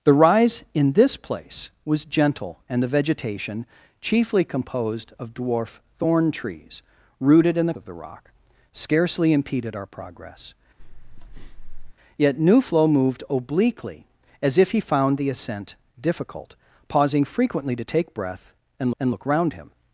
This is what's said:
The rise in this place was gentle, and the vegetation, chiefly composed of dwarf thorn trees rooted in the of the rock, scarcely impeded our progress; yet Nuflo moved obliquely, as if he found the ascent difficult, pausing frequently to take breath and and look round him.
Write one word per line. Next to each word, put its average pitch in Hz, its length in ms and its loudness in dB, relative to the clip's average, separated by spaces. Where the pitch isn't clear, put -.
The 147 100 6
rise 196 500 4
in 139 200 2
this 226 220 4
place - 540 -10
was 151 200 -2
gentle, 143 520 -2
and 123 140 -2
the 127 60 0
vegetation, 120 800 -4
chiefly 220 440 0
composed 117 760 -6
of 117 160 -14
dwarf 120 420 -4
thorn 165 320 2
trees 82 500 -12
rooted 160 360 6
in 170 120 0
the 165 80 -2
of 110 100 -14
the 95 80 -16
rock, 80 380 -16
scarcely 165 600 0
impeded 127 420 -2
our 101 120 -10
progress; 87 680 -18
yet 143 220 2
Nuflo 165 500 4
moved 131 420 2
obliquely, 135 760 -2
as 143 160 2
if 185 140 4
he 220 80 2
found 139 360 0
the 139 120 -4
ascent 104 480 -8
difficult, - 560 -6
pausing 143 340 2
frequently 143 540 -2
to 117 80 -8
take 170 280 -2
breath 92 400 -10
and 123 200 -2
and 127 140 0
look 110 160 -6
round 147 280 0
him. 82 180 -18